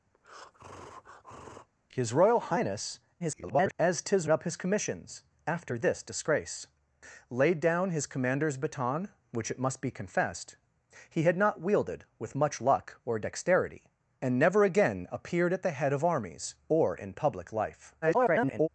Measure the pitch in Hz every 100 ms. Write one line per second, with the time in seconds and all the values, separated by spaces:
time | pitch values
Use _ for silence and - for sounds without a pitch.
0 | _ _ - - - _ - - - -
1 | - - - - - - - _ _ -
2 | 117 131 196 233 - 233 143 98 - -
3 | _ _ 170 - 87 127 196 - 165 165
4 | - 196 156 156 175 - 180 202 - 92
5 | - - _ _ - 165 - 120 160 110
6 | - - - 147 135 - - _ _ _
7 | - - _ 120 151 165 165 170 190 165
8 | - 139 127 139 156 131 147 - 123 151
9 | 202 _ _ 117 - - 131 - 131 -
10 | 101 - 123 87 - - _ _ _ -
11 | - 170 160 180 208 208 170 190 98 76
12 | - _ 113 135 147 - 117 110 - -
13 | - 113 98 - - 180 90 82 _ _
14 | _ _ 131 123 165 202 202 180 170 95
15 | 90 123 - 175 175 185 190 135 147 139
16 | 170 156 95 71 - - _ 160 113 87
17 | 98 - 147 92 87 110 92 - - _
18 | 160 185 240 170 135 123 160